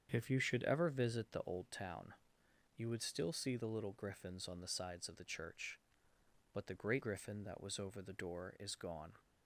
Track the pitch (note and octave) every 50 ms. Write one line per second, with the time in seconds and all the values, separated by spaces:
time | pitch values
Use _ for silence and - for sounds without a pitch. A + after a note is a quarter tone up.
0 | _ - - A#2+ - - C3 C3 - - - A#2+ - - C3+ D3+ F3 E3 C3+ C3
1 | B2 A#2 A#2 A#2 A2 - - - - - F2+ F2+ F#2 - - - G2 F2+ E2+ A1+
2 | G1+ - - - _ - _ _ _ - - - _ _ _ - A2+ A#2 A#2 A2+
3 | - - - - D#3 E3+ D#3+ - - C3+ B2 A#2 A#2 A2 A2 A2 G#2 G2+ G2 -
4 | - G2 F#2+ - - F#2 F2+ F#2 - - F2+ F2+ F2 F2 - - F#2 F2+ F2 F2
5 | - - F2 - F2 - - - D#2+ E2 - - - - - - _ _ _ _
6 | _ - - _ - - - - _ _ - G2+ - - G2 - - G#2 A#2+ C3+
7 | - A2+ G2+ - - - G#2 G#2 G2 G2 - - - G2 - - G2+ F#2+ F#2+ G2+
8 | F#2 F#2+ F#2+ - F#2+ F2 F2 F2 F2+ F#2 - - G2+ G2 - - - F2+ E2 D#2
9 | D2+ F2 G2+ - _ _ _ _ _